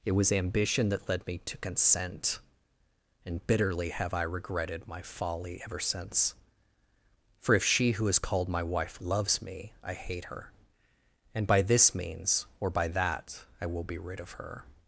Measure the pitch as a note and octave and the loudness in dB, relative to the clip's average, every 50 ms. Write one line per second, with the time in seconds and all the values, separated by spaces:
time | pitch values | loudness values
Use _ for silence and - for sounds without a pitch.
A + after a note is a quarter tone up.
0 | - G#2+ F#2+ G2 G2 - G#2 G2 F#2 F#2 - G#2+ G#2 - - - A#2 G2+ G2 - | 2 4 4 4 4 4 4 2 0 2 2 2 2 2 2 2 2 2 2 0
1 | - - F#2 F2 - - F2+ F2 - - - - - F#2+ D#2+ - - - - F2 | 0 -2 -4 -2 -2 -6 -8 -6 -8 -10 -10 -6 -8 -4 0 2 4 4 4 4
2 | F2+ F2+ F#2 - - - - - - _ _ _ _ _ _ _ _ _ _ _ | 2 -4 -6 -4 -4 -4 -4 -4 -10 _ _ _ _ _ _ _ _ _ _ _
3 | _ _ _ _ _ - E2+ E2+ - - A2+ G#2+ G#2+ F#2+ F2+ E2+ F2 E2+ - - | _ _ _ _ _ -6 -6 -4 2 2 2 4 4 2 0 -2 -2 -4 -2 -4
4 | F2+ F2 - F2 E2+ E2 F2 F2+ E2+ - F#2+ E2+ E2 E2 E2 E2+ - - E2+ F2 | -4 -2 0 -2 -2 -2 -4 -6 -6 -4 -2 -2 -2 -2 -6 -8 -8 -10 -12 -12
5 | F2+ - - - F#2+ F2 E2+ E2+ F2+ F2+ F2 - - A2 F#2 F2 - - - F#2 | -12 -12 -8 -4 -4 -4 -2 -4 -6 -8 -8 -10 -10 -8 -6 -4 -2 -2 -2 -4
6 | F2 G2+ - - - - - - - _ _ _ _ _ _ _ _ _ _ _ | -6 -4 -2 0 0 0 -2 -8 -20 _ _ _ _ _ _ _ _ _ _ _
7 | _ _ _ _ _ _ _ _ - - A2+ G2 - - - - B2+ B2 A2+ G2 | _ _ _ _ _ _ _ _ 4 4 4 6 6 4 4 4 4 2 2 2
8 | A2 G2+ F#2+ - - - G2+ F#2 F2+ F#2+ F2 E2+ E2+ E2+ F2 E2+ D#2+ - - - | 2 2 2 2 2 2 0 0 0 0 -2 -2 -2 0 0 -2 -2 -2 -6 -8
9 | F2+ F2 F#2 G#2 G2+ - - - - F#2 F#2 E2+ - G#2 - - - - F#2 - | -2 -2 0 0 0 0 -2 -2 -2 -10 -10 -10 -12 -12 -16 -12 -8 -8 -8 -6
10 | - - F#2 F2 - - - - - - - - - _ _ _ _ _ _ _ | -6 -6 -6 -6 -6 -8 -10 -12 -12 -16 -20 -20 -20 _ _ _ _ _ _ _
11 | _ _ _ _ _ _ _ A2+ G#2 F#2+ G#2 G2 F#2+ G2 A#2+ B2 - - - F#2 | _ _ _ _ _ _ _ -2 4 6 6 6 6 6 6 6 6 6 4 0
12 | F#2 F2 E2+ E2+ F2 - - - - - - _ G2+ F#2+ F2+ F2 E2+ E2+ E2+ F#2 | -4 -4 -8 -4 -2 0 0 0 -2 -8 -8 _ -4 -2 0 0 0 0 2 2
13 | F#2 F2 E2 - - - - - - - - - F2+ E2+ F2 E2+ E2+ F2 E2+ E2+ | 2 2 0 -2 -8 -14 -16 -16 -18 -20 -12 -8 -6 -4 -4 -4 -4 -6 -8 -8
14 | F2 F2+ F#2 F#2 F2 - - - - E2+ E2 - - - - - _ | -8 -8 -10 -10 -10 -12 -10 -12 -10 -10 -12 -12 -14 -18 -20 -20 _